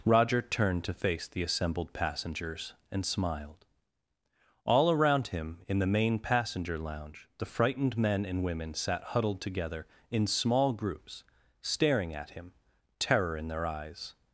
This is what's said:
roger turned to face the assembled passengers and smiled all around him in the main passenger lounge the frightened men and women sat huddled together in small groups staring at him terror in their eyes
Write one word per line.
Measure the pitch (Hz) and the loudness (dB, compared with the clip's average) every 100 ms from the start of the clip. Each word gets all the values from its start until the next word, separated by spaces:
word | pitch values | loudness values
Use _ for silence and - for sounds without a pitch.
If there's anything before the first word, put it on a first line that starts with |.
roger | 113 113 117 123 | 8 6 6 2
turned | - - 101 90 | 0 0 2 2
to | 85 | -2
face | 87 98 85 - | -2 -2 -2 -4
the | 92 | -4
assembled | 85 - 87 82 82 | -2 0 0 -2 -4
passengers | - 82 73 85 78 82 80 - - _ | -2 -2 -2 -6 -6 -6 -8 -12 -16 _
and | 98 | -4
smiled | 92 - 90 76 73 78 _ _ _ _ _ _ _ _ _ _ | -2 -2 -2 -2 -8 -16 _ _ _ _ _ _ _ _ _ _
all | - 123 170 | 2 4 6
around | 156 151 139 120 | 4 4 4 0
him | 85 80 85 - | -4 -6 -8 0
in | 98 | 2
the | 92 | 4
main | 104 113 110 | 4 2 0
passenger | - 123 113 92 85 80 | 2 0 0 -6 -4 -4
lounge | 78 76 76 76 - - | -6 -8 -10 -16 -20 -10
the | |
frightened | - - 120 131 135 110 | -8 2 0 2 0 2
men | 107 98 | 2 2
and | 98 92 | 0 0
women | 90 82 80 | 0 -2 -6
sat | 80 - 90 | -6 -4 -4
huddled | - 120 110 98 | -2 0 0 -2
together | 101 90 82 80 - - _ | -6 -4 -4 -6 -12 -20 _
in | 113 104 | -2 0
small | - 117 123 139 | 0 0 2 2
groups | 110 104 - - - _ _ _ _ | 0 -4 -6 -12 -20 _ _ _ _
staring | - - 156 127 85 | -8 0 2 2 0
at | 76 73 | -6 -10
him | - 87 _ _ _ _ _ | -14 -16 _ _ _ _ _
terror | - 120 87 80 | 2 2 2 -2
in | 80 | -4
their | 80 82 | -4 -4
eyes | 78 78 85 - - _ | -4 -10 -12 -16 -18 _